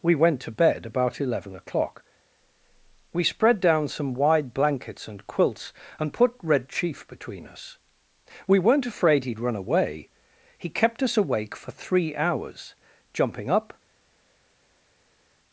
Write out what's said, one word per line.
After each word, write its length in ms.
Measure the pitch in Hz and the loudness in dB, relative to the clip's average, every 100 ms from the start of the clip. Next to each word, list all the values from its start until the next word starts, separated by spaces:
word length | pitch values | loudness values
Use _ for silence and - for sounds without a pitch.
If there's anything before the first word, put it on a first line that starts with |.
We 140 | 170 | 2
went 260 | 151 165 139 | 4 4 2
to 100 | - | -6
bed 340 | 113 165 - | 2 2 2
about 360 | 110 127 127 - | -4 -2 -2 -2
eleven 340 | 131 110 95 | -4 -4 -6
o'clock. 480 | 92 - 165 95 - _ _ _ _ _ _ _ _ _ _ _ | -14 -6 -2 -2 -6 _ _ _ _ _ _ _ _ _ _ _
We 100 | 170 | -2
spread 360 | 170 - 220 214 | -2 2 2 4
down 280 | 175 156 147 | 4 4 0
some 260 | - 139 | -2 -4
wide 400 | 123 147 160 135 | 0 2 2 0
blankets 540 | 123 147 135 - 101 - | 0 0 0 -6 -12 -12
and 200 | 101 - | -14 -8
quilts 460 | - 160 110 - - - - | 0 0 0 -16 -18 -20 -6
and 140 | 151 | -6
put 200 | - 240 - | 2 2 2
Red 280 | 160 143 127 | 0 0 0
Chief 380 | - 175 - - | -4 -4 -6 -16
between 380 | - - 95 | -14 -12 -12
us. 320 | 73 - - - _ _ _ _ _ - - | -14 -16 -18 -20 _ _ _ _ _ -12 2
We 120 | 196 | 4
weren't 260 | 180 285 262 | 6 2 0
afraid 380 | - 170 147 | 2 4 4
he'd 160 | 127 110 | 2 -2
run 160 | 120 107 | -2 -2
away. 540 | 95 170 117 78 - _ _ _ _ _ | 0 0 0 -4 -14 _ _ _ _ _
He 120 | 165 | -10
kept 320 | - 226 226 | 0 0 0
us 160 | 262 - | -2 0
awake 380 | 165 113 110 - | 0 -2 -4 -12
for 160 | - | -14
three 440 | - - 185 160 - | -16 -2 0 0 -2
hours, 600 | 165 131 73 - - _ _ _ _ | -2 -2 -6 -12 -20 _ _ _ _
jumping 380 | - 127 95 107 | -2 -2 -2 -2
up 240 | 196 - - _ _ _ _ _ _ _ _ _ _ _ _ _ _ _ _ _ | -2 -2 -20 _ _ _ _ _ _ _ _ _ _ _ _ _ _ _ _ _